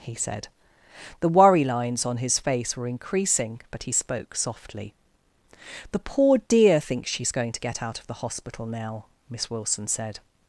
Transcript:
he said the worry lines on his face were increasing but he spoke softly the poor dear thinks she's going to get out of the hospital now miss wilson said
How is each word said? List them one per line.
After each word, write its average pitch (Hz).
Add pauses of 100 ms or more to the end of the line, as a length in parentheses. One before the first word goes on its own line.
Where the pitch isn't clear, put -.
he 120
said - (720)
the 170
worry 185
lines 120
on 123
his 123
face 123
were 123
increasing 123 (100)
but -
he 127
spoke -
softly - (960)
the 202
poor 277
dear 214
thinks -
she's -
going 117
to -
get 117
out 113
of -
the 113
hospital 117
now 110 (240)
miss -
wilson 104
said 110 (300)